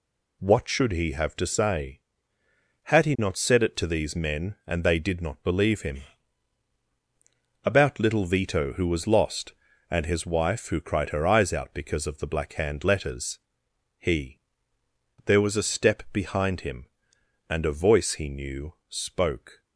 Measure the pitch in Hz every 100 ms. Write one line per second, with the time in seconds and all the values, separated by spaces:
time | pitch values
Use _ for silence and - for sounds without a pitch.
0 | _ _ _ _ 95 117 - - 117 85
1 | 82 82 76 - 90 - 107 87 67 65
2 | _ _ _ _ _ _ _ _ - 156
3 | 160 127 104 - - 123 110 - 85 82
4 | 76 85 78 76 92 - - 87 87 85
5 | 87 85 82 - - 90 107 104 76 69
6 | - _ _ _ _ _ _ _ _ _
7 | _ _ _ _ _ _ 101 127 143 -
8 | 110 110 90 92 92 85 69 76 87 85
9 | - 107 80 - - _ _ _ _ 85
10 | 80 80 90 82 80 113 - 82 - 80
11 | 73 76 82 110 95 76 65 76 - 78
12 | 80 73 76 76 73 - 76 73 90 98
13 | - 62 - - _ _ _ _ _ _
14 | - 82 67 - _ _ _ _ _ _
15 | _ _ - 101 104 104 - - 110 -
16 | - 110 90 98 95 92 73 62 - _
17 | _ _ _ _ _ 82 78 73 92 107
18 | - - 76 69 69 67 73 _ _ -
19 | - - 87 62 - - _